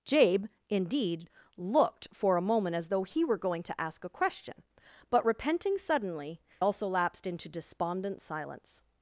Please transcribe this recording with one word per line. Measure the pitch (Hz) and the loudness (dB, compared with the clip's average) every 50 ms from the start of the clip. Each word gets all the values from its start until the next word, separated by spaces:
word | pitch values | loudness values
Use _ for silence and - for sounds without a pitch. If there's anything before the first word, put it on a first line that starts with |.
| _ | _
Jabe, | - 269 311 254 180 180 196 196 214 _ _ _ _ | 2 6 6 6 6 6 2 -2 -4 _ _ _ _
indeed, | 208 196 185 165 233 294 233 175 170 165 170 - _ - - _ _ | 0 0 0 0 0 0 0 0 -2 -4 -8 -16 _ -20 -20 _ _
looked | - 175 185 233 302 262 - - _ - - - | -8 -6 2 4 4 4 4 0 _ -16 -16 -8
for | - - 196 185 | 0 2 2 4
a | 175 | 4
moment | 180 202 226 226 196 175 170 | 2 2 2 2 2 0 -2
as | 170 165 | -2 -2
though | 165 196 190 190 | 0 -2 -2 -2
he | - - 311 330 | -2 0 -2 2
were | 294 220 | 2 0
going | - - 185 175 165 170 | 0 0 -2 -2 -2 -4
to | - - - | -6 -6 -6
ask | 160 160 156 - - | -6 -6 -6 -10 -12
a | 175 | -14
question, | - - 370 381 - - - - - - - _ _ - _ - - - - _ | -2 0 0 0 0 -6 -12 -14 -14 -14 -20 _ _ -20 _ -20 -20 -20 -4 _
but | - 240 226 | 2 4 4
repenting | 226 220 - - 285 330 349 - 392 392 | 4 0 2 0 -2 -2 0 0 0 0
suddenly, | 381 - - 311 269 208 185 170 151 143 147 165 - _ _ _ _ | 0 0 0 0 0 0 -2 -6 -6 -8 -8 -10 -12 _ _ _ _
also | 185 202 196 - 214 190 | 2 2 2 0 -2 0
lapsed | 185 185 175 175 - - - | 2 2 2 0 -2 -4 -6
into | 190 175 165 - 165 | -6 -6 -6 -8 -8
despondent | 151 170 160 - - _ 175 170 180 190 185 202 196 - | -8 -8 -8 -8 -4 _ -2 -2 -2 -2 -4 -4 -6 -6
silence. | - - 160 156 147 139 139 - _ - - - _ _ _ _ | -8 -6 -6 -6 -6 -8 -10 -12 _ -12 -14 -14 _ _ _ _